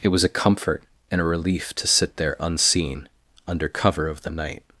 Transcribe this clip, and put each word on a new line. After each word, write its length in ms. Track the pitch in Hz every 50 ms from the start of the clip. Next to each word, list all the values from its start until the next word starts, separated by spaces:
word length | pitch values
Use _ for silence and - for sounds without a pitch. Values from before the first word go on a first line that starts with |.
It 80 | - 101
was 140 | 92 90 87
a 60 | 92
comfort 540 | - - - 101 101 - - - 76 - - _ _ _ _ _
and 100 | 90 87
a 40 | 85
relief 480 | 82 85 85 82 92 92 82 - - -
to 100 | - -
sit 320 | - - - 87 - _
there 180 | - 82 76 - -
unseen, 680 | 78 85 82 78 - - - 90 82 69 67 67 67 - _ _ _ _ _ - _
under 200 | - 87 80 78
cover 400 | - - - - 98 - - 78
of 160 | 80 76 - -
the 80 | -
night. 320 | 76 80 78 - - - _ _ _ _